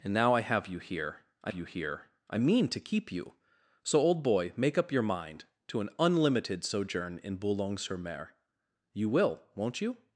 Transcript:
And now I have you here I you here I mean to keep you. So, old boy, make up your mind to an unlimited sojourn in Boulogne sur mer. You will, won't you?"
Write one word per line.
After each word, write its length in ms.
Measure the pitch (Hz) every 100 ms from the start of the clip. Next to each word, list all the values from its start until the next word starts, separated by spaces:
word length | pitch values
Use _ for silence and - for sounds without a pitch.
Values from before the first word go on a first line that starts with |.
And 100 | 104
now 200 | 104 120
I 80 | 120
have 260 | 117 110 95
you 120 | 87
here 400 | - 85 76 - _ _
I 100 | -
you 120 | 90
here 420 | 85 92 76 73 - _ -
I 100 | 107
mean 300 | 127 240 175
to 120 | -
keep 320 | - 208 -
you. 220 | 90 - _ _ _ _ _
So, 180 | - 151
old 220 | 160 170
boy, 300 | 135 98 87 -
make 200 | 135 143
up 140 | 175
your 120 | 135
mind 420 | 110 90 80 78 - _ -
to 100 | 117
an 80 | 101 -
unlimited 680 | 170 170 151 123 - 92
sojourn 540 | - 104 98 90 87 87
in 140 | 101 95
Boulogne 400 | 104 101 98 101
sur 200 | - 95
mer. 380 | 87 73 80 _ _ _ _ _ _
You 160 | 101 107
will, 340 | 139 175 80 _
won't 260 | - 113 123
you?" 160 | 220 247 _